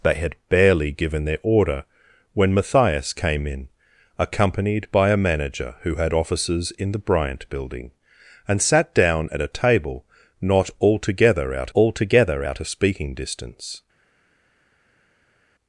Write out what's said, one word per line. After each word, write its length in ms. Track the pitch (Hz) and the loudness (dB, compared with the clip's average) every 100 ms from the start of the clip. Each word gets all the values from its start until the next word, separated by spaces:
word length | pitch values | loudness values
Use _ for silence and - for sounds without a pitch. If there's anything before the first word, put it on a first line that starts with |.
They 120 | 82 | 0
had 200 | 78 80 - _ | -2 -4 -8 _
barely 420 | 90 95 87 76 | 4 6 4 0
given 340 | 71 80 76 | -4 -4 -2
their 120 | 76 78 | -4 -4
order 400 | 110 110 87 69 - _ _ _ _ | 2 2 2 -4 -10 _ _ _ _
when 200 | - 95 | 0 2
Matthias 600 | 98 - 139 117 73 - | 2 2 2 2 0 -4
came 320 | - 82 73 | -4 -2 -2
in 240 | 71 67 67 _ _ _ _ - | -4 -8 -14 _ _ _ _ -6
accompanied 720 | 90 - 98 98 101 107 - | -4 0 0 0 -2 -4 0
by 180 | 101 98 | 2 4
a 140 | 104 | 2
manager 520 | 95 76 71 - 62 - | 2 0 -4 -8 -12 -8
who 140 | 87 | -6
had 180 | 80 82 | -2 0
offices 580 | 82 80 85 - 85 85 - | 0 0 -4 -2 -4 -4 -6
in 140 | 98 | -6
the 80 | 104 | -4
Bryant 500 | - 87 73 65 - | 0 0 0 -8 -10
Building, 400 | 69 64 62 62 _ _ _ _ - - | -10 -10 -12 -14 _ _ _ _ -16 -4
and 140 | 101 | -2
sat 320 | - 156 - | 2 2 2
down 360 | - 87 80 80 | 2 2 2 -4
at 100 | 73 | -6
a 60 | 73 | -8
table 580 | - 123 113 73 64 _ _ _ _ | -2 0 0 -2 -12 _ _ _ _
not 300 | 92 95 92 - | 2 2 2 2
altogether 760 | 101 107 - 95 113 85 65 | 2 2 -2 4 4 4 -4
out 180 | 65 64 | -6 -2
altogether 720 | - 110 - 104 120 98 71 | 2 2 0 2 4 2 -2
out 180 | 69 65 | -4 -6
of 80 | - | -10
speaking 460 | - 101 - 73 | -2 -2 -2 -8
distance. 680 | 65 67 - 60 - - - _ _ _ _ _ _ _ _ _ _ _ _ _ _ _ _ _ _ | -8 -10 -10 -14 -16 -16 -16 _ _ _ _ _ _ _ _ _ _ _ _ _ _ _ _ _ _